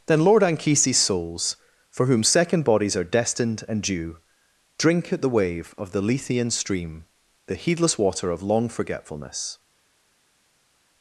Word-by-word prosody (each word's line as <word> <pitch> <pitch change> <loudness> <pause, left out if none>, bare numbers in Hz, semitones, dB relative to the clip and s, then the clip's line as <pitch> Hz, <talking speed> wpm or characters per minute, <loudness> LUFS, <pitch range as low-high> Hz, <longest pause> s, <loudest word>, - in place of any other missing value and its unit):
Then 155 -1 +4
lord 205 +3 +7
Anchises: 150 -6 +3
'Souls, 85 -1 +1 0.3
for 125 - -1
whom 125 -4 +2
second 170 - +4
bodies 105 -6 +2
are - - -1
destined 115 +3 -1
and 110 -2 -4
due, 85 -4 -4 0.6
drink 170 +3 +1
at 180 - -3
the 135 - +1
wave 85 -8 -2
of 105 -3 -10
the 100 - -2
Lethean 120 +1 -2
stream 85 -7 -4 0.4
the - - -5
heedless 170 -1 0
water 95 -4 -1
of 85 - -6
long 110 +4 0
forgetfulness. 75 - -8
115 Hz, 140 wpm, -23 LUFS, 90-150 Hz, 0.6 s, lord